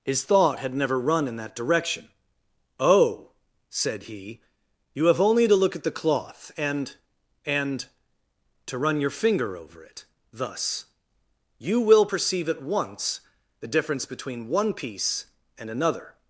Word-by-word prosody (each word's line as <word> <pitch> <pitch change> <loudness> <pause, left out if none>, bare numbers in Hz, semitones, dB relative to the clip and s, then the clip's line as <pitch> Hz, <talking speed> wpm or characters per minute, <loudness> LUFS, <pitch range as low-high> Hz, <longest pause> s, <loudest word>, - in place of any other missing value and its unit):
His 135 0 0
thought 185 -3 +4
had 130 -1 -5
never 135 -1 0
run 155 +3 +1
in 120 - -7
that 110 -1 -10
direction. 170 +8 0 0.7
"Oh!" - - +4 0.4
said - - -2
he, 110 +1 -13 0.5
"you 150 +4 -1
have 170 +1 +5
only 225 +3 +5
to 210 - +7
look 190 -2 +2
at 170 - -9
the - - -1
cloth, 155 -4 -3
and 145 -3 -3 0.5
and 140 -3 -1 0.8
to - - -7
run 150 +2 0
your 140 - +1
finger 190 - 0
over 80 -1 -17
it, - - -17 0.3
thus. - - -4 0.7
You 205 - 0
will 215 -2 +8
perceive 185 -4 -1
at 160 - -3
once - - -3 0.4
the - - -11
difference 155 -4 -1
between 125 -3 -10
one 205 0 +1
piece 110 - -3 0.3
and - - -11
another." - - -2
145 Hz, 145 wpm, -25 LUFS, 130-175 Hz, 0.8 s, will